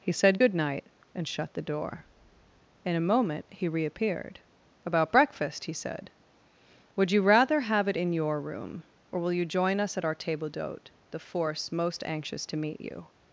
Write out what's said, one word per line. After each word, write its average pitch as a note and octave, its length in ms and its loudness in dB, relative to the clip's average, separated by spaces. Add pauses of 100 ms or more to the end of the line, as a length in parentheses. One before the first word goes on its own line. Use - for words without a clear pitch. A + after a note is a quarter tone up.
He - 100 -2
said G3 300 4
good A#3 160 4
night D3 300 0 (280)
and F3 140 -6
shut - 280 -6
the D#3+ 80 -4
door. D3+ 420 -4 (800)
In F3 100 0
a E3+ 160 2
moment G#3 380 2
he - 180 -4
reappeared. D#3+ 720 -2 (460)
"About E3 260 2
breakfast?" F#3+ 540 2
he - 80 -8
said. - 380 -8 (840)
"Would F#3+ 160 2
you G3+ 100 6
rather A#3+ 460 6
have G#3 220 2
it F3+ 80 0
in F3 160 0
your D3+ 280 0
room, D3+ 440 -8 (260)
or F3+ 80 -4
will F3 140 0
you F3 120 0
join F#3 360 0
us G3+ 160 -2
at F3 80 -2
our D#3+ 100 0
table D#3 340 -4
d'hote? D3+ 420 -8 (200)
The E3 80 -8
force D#3 540 -4
most E3+ 340 -2
anxious D#3 400 -6
to D#3 100 -6
meet D3+ 240 -4
you." - 280 -12 (240)